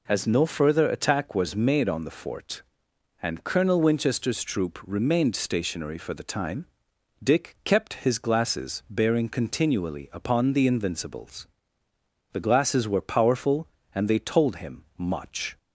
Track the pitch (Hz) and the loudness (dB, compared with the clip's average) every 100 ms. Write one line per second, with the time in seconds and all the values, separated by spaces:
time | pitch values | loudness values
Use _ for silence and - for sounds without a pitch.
0 | - 104 - 117 160 - 143 151 147 110 | 0 0 2 2 2 4 4 4 2 0
1 | - 139 - 98 90 101 123 147 104 82 | 2 0 0 -2 0 2 2 2 0 -2
2 | 76 - - - - - _ _ _ _ | -6 -8 -10 -10 -10 -14 _ _ _ _
3 | _ _ 87 82 - 180 185 180 156 151 | _ _ -6 -6 -2 2 2 4 4 4
4 | 139 - 131 113 - 107 90 - - 101 | 0 0 -4 -4 -4 -2 -4 -4 -6 -2
5 | 127 170 143 95 - 87 82 87 76 80 | 0 2 2 0 -2 -2 -4 -6 -8 -8
6 | - 73 - 110 82 110 - _ _ _ | -8 -10 -8 -6 -4 -6 -10 _ _ _
7 | _ _ 107 165 - _ - 202 - - | _ _ 0 0 0 _ 0 0 0 -2
8 | 131 117 117 113 117 - 65 - - 104 | -2 -2 0 0 0 -4 -6 -10 -8 0
9 | 110 117 113 - 113 - 160 117 85 73 | 2 2 -2 -2 -4 0 0 0 -2 -6
10 | 69 82 - 120 131 139 131 123 98 85 | -10 -12 -2 2 2 2 2 2 -2 -4
11 | 76 57 57 - - _ _ _ _ _ | -8 -10 -12 -18 -18 _ _ _ _ _
12 | _ _ _ 98 98 123 139 131 107 98 | _ _ _ -4 2 2 4 0 0 -2
13 | - 123 117 127 143 143 - _ _ 98 | 0 2 4 2 0 -2 -4 _ _ -4
14 | 104 110 - 170 143 92 78 60 _ - | 0 0 2 2 2 -2 -12 -14 _ -6
15 | 90 87 - - - - _ | -4 -4 -6 -10 -10 -12 _